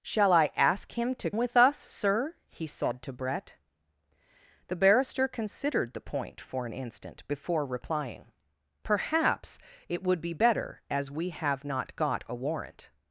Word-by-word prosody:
"Shall 200 -4 +3
I 160 -3 +6
ask 200 - +3
him 240 +2 0
to - - -3
with 245 +1 -1
us, 255 +4 +8
sir?" 230 - +1
he 160 - -8
said 125 -4 -1
to 135 - -7
Brett. 130 +1 -5 1.1
The 180 - -3
barrister 255 +8 +5
considered 230 - 0
the - - -7
point - - -7
for 130 -2 -6
an 115 - -7
instant 125 -2 -7
before 150 +2 -2
replying: 130 +1 -5 0.6
"Perhaps 310 +10 +2 0.3
it 175 +2 -3
would 185 -2 +1
be 170 0 -4
better, 230 +7 +1
as 140 0 -1
we 165 +5 -4
have 145 -4 -2
not 135 -2 -4
got - - -1
a 120 - -5
warrant." 145 +6 -6
170 Hz, 155 wpm, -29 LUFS, 140-230 Hz, 1.1 s, us